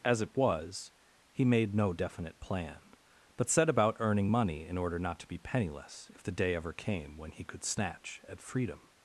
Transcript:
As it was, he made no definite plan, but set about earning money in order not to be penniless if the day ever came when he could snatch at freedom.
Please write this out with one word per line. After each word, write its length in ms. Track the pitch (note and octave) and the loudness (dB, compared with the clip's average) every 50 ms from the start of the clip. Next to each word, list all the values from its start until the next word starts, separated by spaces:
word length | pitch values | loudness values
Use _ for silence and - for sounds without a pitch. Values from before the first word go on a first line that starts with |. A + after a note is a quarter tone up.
| - | 4
As 180 | B2 A#2+ A2 | 2 2 2
it 160 | G#2+ - - | 0 -2 0
was, 560 | C#3 C3+ A2+ F2 D#2 D#2+ F2 G2 - - - _ _ _ _ _ _ _ _ | 2 2 4 2 0 -4 -8 -10 -12 -14 -16 _ _ _ _ _ _ _ _
he 120 | _ - C3+ | _ 2 4
made 300 | B2 A#2+ A2+ A2+ G#2 G2+ | 4 6 4 4 2 2
no 180 | G#2+ G#2 G2 | 2 2 2
definite 480 | F2 F2 F#2 E2+ - - E2+ D#2+ - _ | 2 0 -4 -4 -4 -6 -8 -8 -10 _
plan, 400 | - - G2+ F#2 E2+ D2+ C#2 - - - - _ _ _ _ - _ _ _ | -6 -4 -4 -4 -4 -6 -10 -16 -20 -20 -20 _ _ _ _ -20 _ _ _
but 140 | - B2+ - | -2 0 4
set 180 | - E3 D#3+ | 4 4 4
about 280 | D#3+ C#3 A#2 G#2+ A2 A2 - | 6 6 6 6 4 4 2
earning 320 | A2+ A2 G#2 G2+ G2 G2 | 2 4 4 4 4 4
money 360 | G#2+ A#2+ A#2 F2+ D2+ D2+ E2 | 4 4 4 2 0 -4 -6
in 120 | D#2+ F2 | -4 -2
order 220 | F2+ F2+ F2 E2 E2+ | -2 0 0 0 0
not 200 | F2+ F2 E2+ - | -2 -2 -4 -6
to 80 | - | -10
be 100 | - F2 | -12 -12
penniless 720 | E2 - - - C3 G#2 E2 D2 C2+ - - - - - - - | -12 -8 -2 0 0 0 0 -4 -8 -12 -14 -16 -18 -18 -20 -20
if 80 | - | -10
the 100 | - - | -8 -8
day 220 | F2+ F2 F#2+ F2+ F2 | -2 0 2 2 2
ever 200 | E2 D#2+ E2+ D#2 | 0 -2 -6 -10
came 420 | - - - G#2 F2 D2 C#2+ D2+ | -6 -4 -4 -4 -4 -4 -10 -12
when 140 | D#2 D#2 D#2 | -12 -12 -12
he 120 | - - F2+ | -10 -12 -12
could 200 | - - F2 - | -12 -12 -8 -6
snatch 580 | - - - G#2 F2 E2 - - - - - - | -4 -2 -2 -2 -2 -4 -8 -14 -16 -16 -14 -14
at 140 | - - - | -16 -16 -14
freedom. 480 | - - - C3 B2 F#2+ D2 - - - _ _ | -14 -6 -4 -2 -2 -2 -6 -10 -16 -20 _ _